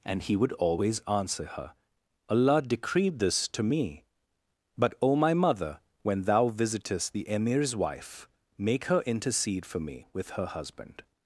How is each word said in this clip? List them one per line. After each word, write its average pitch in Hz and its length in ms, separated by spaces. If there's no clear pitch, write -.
And 95 200
he 104 120
would 101 180
always 92 540
answer 98 380
her," - 280
Allah 131 320
decreed 143 600
this 95 300
to - 160
me; 110 400
but, 117 260
O 135 140
my 156 180
mother, 104 460
when 98 200
thou 107 240
visitest 107 680
the 104 140
Emir's 120 480
wife, 78 540
make 110 260
her 180 180
intercede 110 600
for - 160
me 69 320
with 92 180
her 92 160
husband." - 560